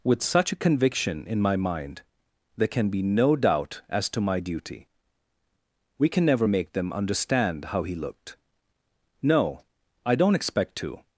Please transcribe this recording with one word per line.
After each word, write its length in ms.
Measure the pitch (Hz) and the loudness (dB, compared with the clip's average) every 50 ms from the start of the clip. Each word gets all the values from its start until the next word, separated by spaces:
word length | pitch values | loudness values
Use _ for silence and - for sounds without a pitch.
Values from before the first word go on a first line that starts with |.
| _ | _
With 200 | 123 123 - - | 2 2 2 0
such 280 | - - 175 180 - | 2 2 2 2 2
a 40 | 185 | -4
conviction 680 | - - 175 156 131 127 131 - - - - 82 78 - | 0 2 2 2 4 2 0 0 -2 -4 -4 -4 -6 -6
in 140 | - 113 104 | -4 -2 0
my 140 | 101 98 98 | 2 2 2
mind, 460 | 95 95 92 85 80 71 71 69 - - _ _ _ _ _ _ _ _ _ _ | 0 0 -2 -2 -4 -6 -8 -12 -14 -18 _ _ _ _ _ _ _ _ _ _
there 100 | - 110 | -2 -2
can 220 | - - 127 107 101 | 0 0 -2 -2 0
be 140 | 98 98 95 | -2 -2 -2
no 320 | 98 101 110 127 143 156 | 0 2 2 4 2 2
doubt 460 | 143 123 104 78 76 73 - - - _ | 2 2 2 2 0 -2 -6 -12 -16 _
as 220 | - - 104 98 - | -6 -4 -4 -4 -4
to 120 | - 117 | -4 -4
my 180 | 101 98 92 92 | -2 -2 -2 -2
duty." 480 | 87 90 85 78 _ - 64 55 - _ _ _ _ _ _ _ _ _ _ _ _ _ _ _ _ _ _ _ _ _ _ - | -2 -4 -6 -6 _ -10 -14 -14 -16 _ _ _ _ _ _ _ _ _ _ _ _ _ _ _ _ _ _ _ _ _ _ 0
"We 100 | 139 160 | 0 2
can 160 | - 185 175 | 2 2 4
never 220 | 156 135 117 113 | 4 4 4 2
make 260 | 107 101 95 85 - | 2 2 0 -2 -2
them 220 | - 95 90 90 | -4 -4 -4 -4
understand 800 | - 98 101 95 101 - - - 131 127 113 92 82 76 71 76 - | -4 -4 -4 -2 -2 -4 -2 0 0 0 2 0 -2 -6 -8 -4 -4
how 80 | 95 | -4
he 140 | 85 92 90 | -4 -4 -6
looked." 400 | 82 73 69 - _ _ - - _ _ _ _ _ _ _ _ _ _ _ _ _ _ _ _ _ | -6 -8 -8 -10 _ _ -20 -20 _ _ _ _ _ _ _ _ _ _ _ _ _ _ _ _ _
"No. 440 | - 143 160 151 101 78 69 - _ _ _ _ _ _ _ _ _ | 0 2 2 2 2 0 -4 -10 _ _ _ _ _ _ _ _ _
I 100 | 120 123 | 0 2
don't 220 | 127 175 202 202 | 4 4 2 2
expect 400 | 160 - - _ 107 92 - _ - | 0 -2 -2 _ -2 -2 -2 _ -8
to." 180 | - 73 62 - _ _ _ | -8 -8 -10 -12 _ _ _